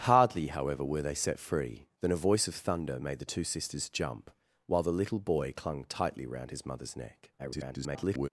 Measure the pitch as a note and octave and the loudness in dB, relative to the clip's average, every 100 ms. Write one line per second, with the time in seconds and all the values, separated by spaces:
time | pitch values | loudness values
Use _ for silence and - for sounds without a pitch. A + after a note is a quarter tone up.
0 | - B2+ B2 F2+ D2 D2 C#2 C#2 C#2 D2+ | 10 8 8 4 -4 -2 -2 0 0 0
1 | D2 D2 - - - D#2+ B1+ A1 - _ | -2 -2 -2 -2 -2 0 0 -8 -18 _
2 | F2+ F2 F2+ G#2+ - - - E2+ D2+ B1+ | 0 4 4 4 2 -2 -2 -2 -2 -4
3 | C#2+ C#2 C2+ - E2 D#2+ - D2 - - | -4 -6 -4 -4 -2 -4 -6 -6 -6 -4
4 | D2+ A#1 - _ _ _ - F2 E2+ E2+ | -4 -4 -14 _ _ _ 0 2 2 2
5 | G2+ A2 G2 D#2 C2+ - E2+ C#2+ B1+ - | 0 -2 2 2 0 -4 -4 -4 -8 -2
6 | E2+ - B1+ B1 B1+ C#2 C#2 A#1+ B1+ - | -2 -2 -8 -8 -8 -10 -8 -8 -8 -10
7 | A#1 - - _ C2+ D2+ C2+ C2+ C2 C#2+ | -12 -14 -20 _ -8 -8 -6 -6 -4 0
8 | F#2 E2 C#2 | 0 0 -2